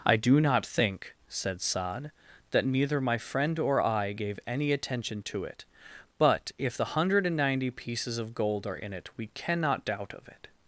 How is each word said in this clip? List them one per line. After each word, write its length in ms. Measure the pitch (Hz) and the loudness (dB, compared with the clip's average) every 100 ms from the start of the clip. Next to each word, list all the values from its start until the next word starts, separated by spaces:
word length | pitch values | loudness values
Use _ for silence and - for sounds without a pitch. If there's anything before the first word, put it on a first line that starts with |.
"I 100 | - | 4
do 240 | 110 120 143 | 4 6 6
not 240 | 151 123 | 6 2
think," 480 | - - 110 95 - - _ | 2 2 2 0 -12 -20 _
said 320 | - - 90 | -6 -4 -4
Saad, 500 | - 95 90 104 147 _ - - _ | -2 -2 -2 -4 -8 _ -20 -20 _
"that 140 | 120 | 2
neither 360 | 117 131 139 147 | 2 2 2 0
my 160 | 131 117 | 0 0
friend 400 | - 135 147 160 | -2 0 0 0
or 220 | 135 135 | 2 4
I 320 | 92 110 101 | 4 2 -2
gave 260 | 104 104 101 - | -2 -4 -6 -6
any 240 | 127 147 | -2 0
attention 500 | 143 - 123 - 104 | 0 -2 -4 -4 -6
to 200 | - 104 | -6 -6
it; 220 | 78 - - - - - - _ | -6 -10 -20 -20 -20 -20 -20 _
but 340 | 151 107 - - | 4 4 -2 -4
if 200 | 131 - | -4 -2
the 80 | |
hundred 420 | 113 156 180 202 180 | -2 0 2 2 2
and 100 | 160 | 0
ninety 340 | 139 131 131 | 0 0 -2
pieces 480 | - - 117 - 117 | -4 -6 -4 -4 -4
of 160 | 113 | -6
gold 320 | 117 107 104 104 | 0 0 0 -4
are 100 | 85 | -6
in 160 | 104 | -6
it, 160 | 95 - - | -8 -10 -10
we 120 | 110 | -10
cannot 560 | - - 170 156 131 | -8 -4 0 0 -2
doubt 280 | - 101 101 | -4 -6 -6
of 140 | - - | -10 -16
it." 200 | - - _ | -20 -20 _